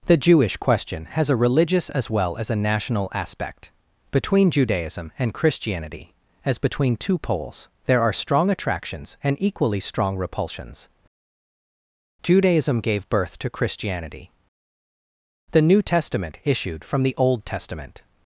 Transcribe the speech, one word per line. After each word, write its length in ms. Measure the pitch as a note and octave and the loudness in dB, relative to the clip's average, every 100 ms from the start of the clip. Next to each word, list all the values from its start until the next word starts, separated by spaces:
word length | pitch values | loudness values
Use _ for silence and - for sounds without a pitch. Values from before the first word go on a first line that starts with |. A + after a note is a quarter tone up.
| - | 4
The 100 | E3 | 4
Jewish 400 | E3 E3 G#2+ - | 6 6 6 0
question 480 | - A#2 - E2 D#2+ | 0 0 0 -8 -6
has 180 | D#3 C#3 | -2 0
a 60 | |
religious 540 | B2 A#2+ C3 E3 F3+ - | 2 4 4 2 0 0
as 180 | C#3 - | -4 -2
well 260 | G#2+ F2+ F2 | 0 0 -2
as 120 | A2 | -2
a 60 | |
national 540 | G#2+ G#2 G#2+ - A2 F#2+ | 0 0 0 0 -2 -2
aspect. 580 | G2+ F#2 - D#2+ - - _ _ _ _ | -4 -8 -8 -10 -10 -20 _ _ _ _
Between 400 | C#3 - G3 F#3+ | -2 2 4 4
Judaism 640 | C#3+ A#2+ F#2 D#2+ - E2 - | 4 2 0 -2 -8 -10 -4
and 140 | B2 | -4
Christianity, 840 | - D#3+ - A2+ F2+ D#2 - - _ _ _ | 0 0 0 -4 -6 -8 -12 -16 _ _ _
as 140 | C#3 B2+ | -4 -2
between 400 | B2+ - C3+ A#2 | -2 0 0 0
two 220 | - F3+ | -2 -2
poles, 500 | - F2+ C#2+ - - _ | -2 -4 -4 -10 -12 _
there 160 | - B2+ | 0 2
are 120 | A2+ | 2
strong 360 | - - C#3+ F#3 | 0 0 2 2
attractions 680 | F#3+ - F2 - E2 - - | 0 -2 -4 -6 -10 -10 -4
and 140 | C#3+ C#3 | -2 0
equally 400 | G3+ - B2+ G2+ | -2 0 0 0
strong 380 | - - G2 F#2+ | -2 -2 -2 -2
repulsions. 720 | F2+ - E2+ - A#1+ - - _ _ _ _ _ _ _ _ _ _ _ _ _ | -4 -4 -6 -8 -12 -14 -14 _ _ _ _ _ _ _ _ _ _ _ _ _
Judaism 580 | - F#3 F#3 E3 - A#2+ | 4 4 6 4 2 0
gave 280 | A2+ G#2 - | 0 -2 0
birth 280 | A2 F2+ - | -2 -2 -6
to 100 | B2 | -8
Christianity. 840 | - A#2 - G#2 F2+ D#2+ D2+ - _ _ _ _ _ _ _ _ _ _ _ _ | -4 -4 -2 -6 -6 -8 -14 -18 _ _ _ _ _ _ _ _ _ _ _ _
The 100 | D#3+ | 4
New 220 | D#3 G3+ | 6 4
Testament 560 | - E3+ - A#2 E2 - | 4 0 0 -4 -6 -4
issued 400 | D3 C3 F#2+ E2 | -2 -2 -2 -8
from 200 | - C3+ | -4 0
the 120 | C3 | 0
Old 300 | - C3 B2 | 2 0 0
Testament. 560 | - G2 - D#2+ - - _ _ | -4 -8 -6 -8 -12 -18 _ _